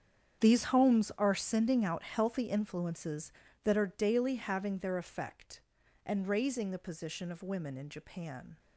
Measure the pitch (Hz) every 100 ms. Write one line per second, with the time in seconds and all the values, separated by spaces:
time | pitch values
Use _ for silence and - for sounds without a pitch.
0 | _ _ _ _ 220 240 - 254 262 233
1 | 208 - 208 190 - 220 226 254 190 165
2 | - - 220 247 226 208 208 180 175 170
3 | 165 151 - - - _ 214 208 202 -
4 | 208 240 254 247 - 190 202 190 190 180
5 | 170 - 139 - - - _ _ _ _
6 | - 202 190 202 269 247 196 185 - 160
7 | 160 - 175 170 190 196 151 131 143 151
8 | - 185 165 127 123 160 _